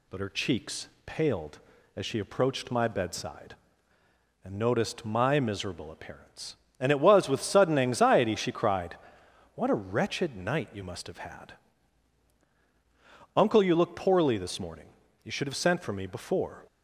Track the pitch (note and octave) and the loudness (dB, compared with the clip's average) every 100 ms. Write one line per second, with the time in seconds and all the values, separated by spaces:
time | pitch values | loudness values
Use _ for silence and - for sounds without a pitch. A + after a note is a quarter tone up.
0 | _ F#2+ G2 - - A2 - - - _ | _ -10 -8 -4 0 -2 -2 -12 -12 _
1 | - - D#3 G2 D2+ - - _ _ - | -14 -2 -2 -2 -6 -16 -20 _ _ -10
2 | G2 A2+ F#2+ - B2+ - - A#2+ A#2 G#2 | -6 -6 -6 0 0 0 -4 -2 0 -2
3 | F2 - E2 - - - _ _ _ _ | -4 -6 -10 -12 -20 -20 _ _ _ _
4 | _ _ _ _ F#2+ G2 A2+ A#2 G#2+ - | _ _ _ _ -12 -2 0 2 0 -4
5 | G#2+ A2+ C3 D3 A#2 G2 G#2 E2 D#2 D#2+ | -4 0 2 2 0 -2 -6 -8 -14 -14
6 | - D2 - - - - _ _ B2+ C#3+ | -18 -18 -20 -18 -16 -18 _ _ 0 6
7 | F3 G3+ D3+ C3+ - G3 F3+ D3 B2+ B2 | 8 8 6 -2 4 4 6 4 2 4
8 | B3 G#3 A2+ G#2+ - - A2+ F#2+ F2 - | 4 6 4 0 -4 0 0 0 -4 -12
9 | - - _ _ _ - B3+ E3+ F#2+ G#2+ | -20 -20 _ _ _ -6 -2 -2 -2 -2
10 | G3+ - F3 A2 F#2 D3+ G#2+ G2+ F#2 F2 | -2 -2 -4 -4 -4 -4 -4 -10 -12 -12
11 | - E2+ F2 D2 E2+ - _ _ _ _ | -14 -14 -14 -14 -20 -20 _ _ _ _
12 | _ _ _ _ _ _ _ _ _ _ | _ _ _ _ _ _ _ _ _ _
13 | _ - - - G#3 A3 F#3+ E3 E3+ - | _ -20 -2 2 6 6 6 4 2 0
14 | G3 F#3 D3+ G#2+ F2+ - F2 D#2+ D#2 _ | 2 4 4 2 -4 -8 -10 -12 -20 _
15 | _ _ - - C#3+ B2 F3 F3 - G2 | _ _ -12 -6 -6 0 0 0 -4 -6
16 | F#2+ A2+ - F#3 E2 - - _ | -6 -10 -4 -2 -2 -8 -20 _